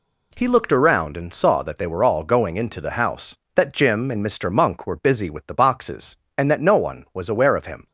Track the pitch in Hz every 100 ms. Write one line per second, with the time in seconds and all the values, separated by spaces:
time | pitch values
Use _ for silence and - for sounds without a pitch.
0 | _ _ _ - 254 240 - 131 156 110
1 | 78 78 87 - 175 80 73 76 90 82
2 | 117 78 80 123 98 85 117 - 76 117
3 | 113 - - - _ - 143 - 139 107
4 | 131 110 104 - 92 107 147 87 - 82
5 | 135 120 92 76 - 73 131 127 - 57
6 | - - _ - 139 151 156 202 78 64
7 | - 92 90 107 139 92 87 69 -